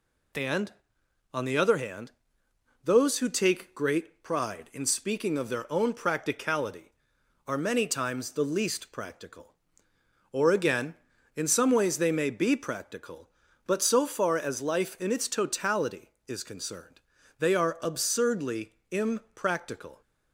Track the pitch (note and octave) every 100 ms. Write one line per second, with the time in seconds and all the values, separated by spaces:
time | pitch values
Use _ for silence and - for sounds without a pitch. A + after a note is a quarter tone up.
0 | _ _ _ C#3+ C3 E3 G#3 - _ _
1 | _ _ _ B2+ B2+ C3+ F#3 F#3+ A#2 F#2
2 | A#2+ _ _ _ _ _ _ _ C#3 G#3+
3 | C#4 - B3 - F#3+ F#3 - - C#3+ D#3
4 | E3 _ - D#3 A#2 F2+ - C#3 C3+ -
5 | G3 G#3+ G3+ D3 A#2+ A#2+ - D#3+ A#3 -
6 | F3 D#3 - C#3 - D#3 A#2 F2+ - _
7 | _ _ _ _ - C#3 F3+ B3 G#3 C3+
8 | B2 B2+ A#2+ - C#3+ E3+ G3+ - - -
9 | F#2+ - F#2 - - _ _ _ _ _
10 | _ _ _ C3 D#3 G3+ F3 B2+ C#3+ -
11 | _ _ _ - D#3 - C4 A#3+ F#3+ D3
12 | E3 D#3+ C#3+ A2+ G3+ C#4+ - G#2 - F2
13 | - D#2+ - _ _ _ - F#3+ - A#3
14 | C#4+ - F#3 D#3+ C#3+ B2 C#3+ E3+ F#3 -
15 | F#3 B3 - - G3 - G3 G#3 C3 F#2+
16 | - _ - A2+ - G2 - F#2+ - -
17 | _ _ _ _ D#3+ F#3+ E3 E3 E3 D3
18 | - - A#3+ G#3+ C3+ A2+ A2 _ _ F#3
19 | A3 A3 _ - F#3+ E3+ - A2 E2 C#2
20 | _ _ _